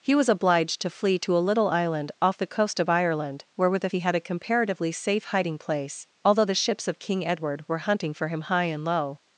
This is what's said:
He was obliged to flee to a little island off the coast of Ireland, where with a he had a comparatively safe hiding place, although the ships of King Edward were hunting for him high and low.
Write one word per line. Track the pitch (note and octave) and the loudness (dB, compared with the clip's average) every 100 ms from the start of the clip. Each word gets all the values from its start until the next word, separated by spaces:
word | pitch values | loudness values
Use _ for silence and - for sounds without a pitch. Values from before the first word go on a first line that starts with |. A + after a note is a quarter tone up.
He | - | 4
was | C#4+ B3 | 4 4
obliged | F#3+ F#3+ E3+ E3 - | 4 4 4 2 -2
to | F3 | -6
flee | - G3+ F#3 | -2 0 0
to | - F3 | 2 2
a | |
little | F3+ A3 G#3 | 2 2 2
island | E3+ E3+ D#3 D3 - | 2 0 -2 -4 0
off | F#3 - | 0 0
the | F#3 | -6
coast | - G#3+ - | -2 -2 0
of | E3+ | 0
Ireland, | E3+ F3 D#3+ D3 C#3 - | 2 2 0 -4 -8 -14
where | - F#3 | 0 0
with | F#3+ | 2
a | F#3 | -2
he | F#3 | -2
had | F3+ | 0
a | F3 | -2
comparatively | - F3 - A#3+ G#3+ F#3 E3 | -2 -6 -2 0 0 -2 -4
safe | E3 - G#3 | -4 -2 -2
hiding | - G3 F3+ D#3 | -2 -2 -2 -6
place, | - D3+ C#3 - - _ | -4 -4 -4 -12 -18 _
although | G3 G#3 G3+ | 2 4 2
the | |
ships | F#3+ - G3+ - | 0 -2 -2 -4
of | E3 | -6
King | - F#3+ E3 | -4 -4 -2
Edward | E3+ D#3 D3 D3+ | -2 -4 -6 -4
were | E3 G#3 | -4 0
hunting | G#3 D#3+ | -2 -2
for | D3+ D#3+ | -4 -4
him | D#3+ | -4
high | D#3+ F3+ F3 | -2 0 0
and | D3+ | -2
low. | D#3+ E3+ C#3+ D3 _ | -2 -2 -2 -8 _